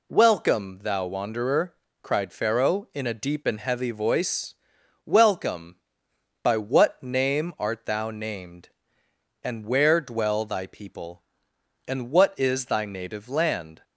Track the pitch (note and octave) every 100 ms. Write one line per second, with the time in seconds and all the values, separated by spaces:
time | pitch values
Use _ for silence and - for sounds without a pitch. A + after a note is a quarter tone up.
0 | _ D#3 A#3 G#3 - A#2 G2 F#2 G#2 G2
1 | F#2 F#2+ G2+ A2+ B2 C#3+ F3+ _ _ _
2 | - A2 G2 - A2+ A#2 C#3 G3 - D3
3 | B2+ A2+ C3+ D3 C3 A2 B2+ B2 B2 G#2+
4 | A2 C#3 F#3 - - _ _ _ _ _
5 | - G3 A3+ F#3 A#2 F2 E2+ - _ _
6 | _ _ _ _ B2 A2+ G#2 D3 G#3 -
7 | B2+ C3 C3+ C#3+ E3+ - G#2 A#2 - G#2+
8 | A2 G#2+ G#2+ G2+ F2+ F2 - _ _ _
9 | _ _ _ _ B2+ A2+ G#2+ C3 D3+ E3
10 | B2+ A2+ G#2+ G#2+ G#2+ G2 F#2+ - G2+ G2
11 | E2+ F2 _ _ _ _ _ _ - C3+
12 | B2 D#3 G3 - C3 C3 B2+ A2 G#2 G2
13 | F#2 G#2 A2+ C#3+ E3 G#2 D#2+ D#2+ _